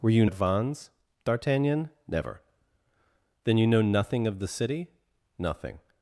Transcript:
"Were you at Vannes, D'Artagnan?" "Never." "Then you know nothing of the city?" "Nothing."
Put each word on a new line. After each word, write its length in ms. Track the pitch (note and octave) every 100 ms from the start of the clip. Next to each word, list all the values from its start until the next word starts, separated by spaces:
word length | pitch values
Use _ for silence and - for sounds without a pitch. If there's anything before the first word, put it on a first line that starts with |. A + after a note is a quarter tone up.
"Were 80 | A2+
you 160 | A2+
at 100 | A2
Vannes, 560 | G2 F#2 G2 B2 D3 - _ _ _
D'Artagnan?" 680 | - A#2+ D3 C3+ C#3+ D3+ D#3 _ -
"Never." 320 | E2 B1 - _ _ _ _ _ _ _ _ _ _
"Then 140 | - A2+
you 80 | A2+
know 160 | A2+
nothing 440 | G#2+ G2+ G2+ B2 A2+
of 140 | G2
the 80 | G2
city?" 400 | - A#2 D3+ F3 _ _ _ _ -
"Nothing." 400 | F2 - B1+ - _ _